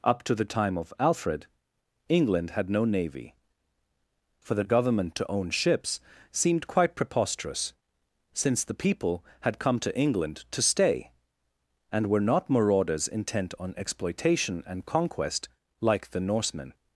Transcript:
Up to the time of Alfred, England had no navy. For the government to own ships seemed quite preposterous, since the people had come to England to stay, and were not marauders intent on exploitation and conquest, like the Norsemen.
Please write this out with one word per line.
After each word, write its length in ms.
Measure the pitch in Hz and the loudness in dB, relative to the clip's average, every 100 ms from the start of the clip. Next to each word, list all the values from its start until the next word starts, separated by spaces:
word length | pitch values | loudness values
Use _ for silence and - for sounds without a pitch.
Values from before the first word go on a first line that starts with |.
Up 200 | 107 120 | 2 0
to 100 | - | 0
the 120 | 110 | 0
time 320 | 107 113 101 90 | 0 0 0 0
of 160 | 82 - | -6 0
Alfred, 460 | 143 165 92 78 - _ _ _ _ _ _ | 0 2 -2 -4 -8 _ _ _ _ _ _
England 420 | 170 131 90 85 | 2 4 2 0
had 180 | 107 95 | -4 0
no 160 | 104 | 0
navy. 500 | 113 98 82 67 58 _ _ _ _ _ _ _ _ _ _ _ | 2 0 -2 -8 -14 _ _ _ _ _ _ _ _ _ _ _
For 160 | - | -4
the 80 | 101 | -2
government 500 | 101 117 123 110 87 | 2 2 4 0 0
to 160 | - - | -4 -4
own 200 | 101 90 | -4 -4
ships 480 | - 175 139 - - _ - - | -2 0 0 -2 -10 _ -20 -12
seemed 340 | - 175 170 | -2 0 0
quite 300 | - - 175 | 0 2 2
preposterous, 800 | - - 127 101 - - - - _ _ _ _ _ _ | 0 -2 0 0 -2 -6 -6 -8 _ _ _ _ _ _
since 300 | - 143 120 | -4 0 0
the 100 | - | -4
people 500 | 104 190 - 90 87 - - | -2 -2 0 -2 -4 -8 -4
had 180 | - 104 | -4 0
come 200 | 135 123 | 0 0
to 160 | - | -2
England 500 | - 147 101 78 78 - | 0 0 2 -2 -6 -10
to 100 | - | -2
stay, 500 | 117 - 180 67 - _ _ _ _ _ _ _ _ | 0 2 2 2 -6 _ _ _ _ _ _ _ _
and 160 | 110 104 | -2 2
were 140 | 104 | 2
not 280 | 104 160 - | 4 2 2
marauders 580 | 127 104 98 85 78 - | 4 6 4 2 -2 -2
intent 460 | 110 104 107 92 - | -4 -4 -4 -4 -6
on 160 | 92 - | -8 -8
exploitation 880 | 98 - 90 87 165 170 - 87 | -8 -4 -6 0 0 2 -2 -6
and 200 | - 92 | -6 -10
conquest, 640 | - 160 170 - 73 - - _ _ _ | -2 -2 -2 -2 -4 -4 -10 _ _ _
like 300 | 113 104 - | 2 2 0
the 100 | 92 | -4
Norsemen. 540 | 92 110 - 78 65 - _ | 0 0 -2 -6 -12 -18 _